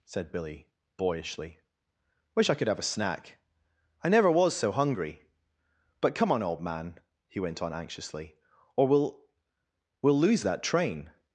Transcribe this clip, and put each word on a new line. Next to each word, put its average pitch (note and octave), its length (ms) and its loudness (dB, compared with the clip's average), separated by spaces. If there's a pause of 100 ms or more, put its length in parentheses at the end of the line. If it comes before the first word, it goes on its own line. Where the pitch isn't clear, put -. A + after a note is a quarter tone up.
said F2 280 -8
Billy, D#2 380 -10 (300)
boyishly. E2 640 -6 (720)
"Wish A3 160 2
I D#3 40 2
could C3 140 0
have G2 120 -2
a - 140 -6
snack. G2 440 -4 (640)
I E3 60 2
never G3+ 200 6
was E3+ 240 4
so G#2 180 -2
hungry. G#2 500 -2 (800)
But - 140 2
come G#3+ 160 0
on, B2 120 2
old E2+ 200 -2
man," E2+ 360 -8 (300)
he - 120 -6
went E2+ 220 -4
on, E2 100 -4
anxiously," D#2 640 -10 (400)
or C3+ 100 4
we'll C#3+ 380 2 (760)
we'll C#3+ 180 4
lose G3+ 220 4
that F#2 200 -2
train. G#2 500 -2 (220)